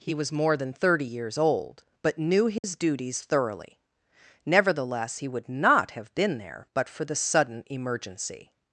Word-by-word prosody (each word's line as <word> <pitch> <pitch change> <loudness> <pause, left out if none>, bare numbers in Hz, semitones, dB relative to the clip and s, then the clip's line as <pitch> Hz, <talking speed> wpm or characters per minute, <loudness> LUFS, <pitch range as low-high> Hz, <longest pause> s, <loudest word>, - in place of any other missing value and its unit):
He 165 -2 -3
was 150 -1 -3
more 155 +1 +2
than 135 -2 -6
thirty 170 0 +3
years 120 -3 -7
old, 155 0 +1 0.2
but 155 -1 +1
knew 185 +8 +3
his 215 -6 -4
duties 135 -7 -2
thoroughly; 125 -9 -2 0.6
nevertheless, 140 - +3
he 140 - -7
would 125 0 -7
not 130 +3 +5
have 115 -2 -14
been 180 - +1
there 100 - -14
but - - -1
for 155 - -8
the 155 -1 -5
sudden 120 -8 +2
emergency. 120 -8 -7
145 Hz, 165 wpm, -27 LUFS, 125-160 Hz, 0.6 s, not